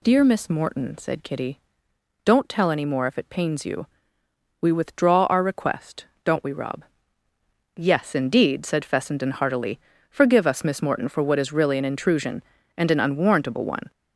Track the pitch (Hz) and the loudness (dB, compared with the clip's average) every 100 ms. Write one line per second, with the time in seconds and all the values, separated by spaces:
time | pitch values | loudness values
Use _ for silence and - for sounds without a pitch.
0 | - 269 269 220 - 160 160 - 127 - | 4 4 4 2 -2 -2 -2 -4 -8 -8
1 | - 139 - 135 127 139 _ _ _ _ | -8 -8 -8 -6 -6 -8 _ _ _ _
2 | _ _ - 254 - - 180 151 147 131 | _ _ 4 4 2 0 0 0 -2 -2
3 | 127 - - - 170 151 - - - _ | -2 -4 -8 -4 -4 -4 -6 -8 -10 _
4 | _ _ _ _ _ _ 170 165 160 - | _ _ _ _ _ _ 0 0 -4 0
5 | 175 180 190 185 185 - 151 - - - | 4 4 4 2 0 -2 -6 -6 -10 -20
6 | - _ - 160 143 143 113 - _ _ | -20 _ -2 -2 -2 -8 -8 -10 _ _
7 | _ _ _ _ _ _ _ - 170 170 | _ _ _ _ _ _ _ -4 0 0
8 | - 143 131 233 170 135 - 151 - 131 | 0 -4 2 4 4 0 -4 -4 -2 -4
9 | - 143 131 135 139 127 113 113 _ _ | -4 -6 -4 -2 -4 -2 -6 -8 _ _
10 | _ - 269 233 156 131 156 139 147 - | _ 2 6 6 4 0 -4 -2 -2 -2
11 | 147 - 143 143 135 147 147 135 135 139 | -4 -2 0 0 0 0 0 0 -2 -2
12 | - 156 131 - _ _ _ - 170 156 | 0 0 -2 -10 _ _ _ -4 0 2
13 | 131 139 190 185 143 120 107 65 - _ | 0 0 2 2 0 -6 -6 -6 -10 _
14 | _ | _